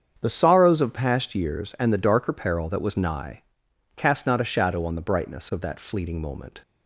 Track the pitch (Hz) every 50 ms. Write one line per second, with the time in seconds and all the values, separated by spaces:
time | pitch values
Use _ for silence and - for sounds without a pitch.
0 | _ _ _ _ - 117 - - - 165 180 185 180 175 170 151 143 113 - -
1 | 131 127 120 131 - - - 101 85 76 73 76 85 - - - 123 117 107 95
2 | 95 107 104 123 - - - - - 98 85 85 80 80 98 92 - 104 - 98
3 | 92 82 80 71 69 71 57 - _ _ _ _ _ _ _ _ _ _ _ -
4 | - 147 139 - - 135 123 117 117 - - 120 98 90 90 87 82 82 85 82
5 | 85 - 98 87 - - 71 65 - - - 85 - 82 76 - - - - 101
6 | 87 85 85 82 78 73 67 - 67 - _ - _ _ _ _ _